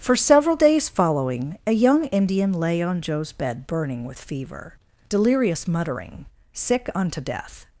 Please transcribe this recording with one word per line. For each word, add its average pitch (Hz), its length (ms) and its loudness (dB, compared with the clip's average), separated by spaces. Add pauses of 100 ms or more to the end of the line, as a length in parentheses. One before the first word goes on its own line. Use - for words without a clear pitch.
For 254 140 2
several 294 400 6
days 311 340 4
following 143 680 0 (100)
a 220 60 0
young 262 320 4
Indian 196 480 0
lay 170 280 0
on 175 200 -2
Joe's 151 300 -4
bed 123 360 -8
burning 139 360 -4
with 127 160 -12
fever, - 540 -12 (360)
delirious 220 580 2
muttering, 165 580 -4 (280)
sick - 420 -2
unto 180 260 -4
death. - 460 -10 (120)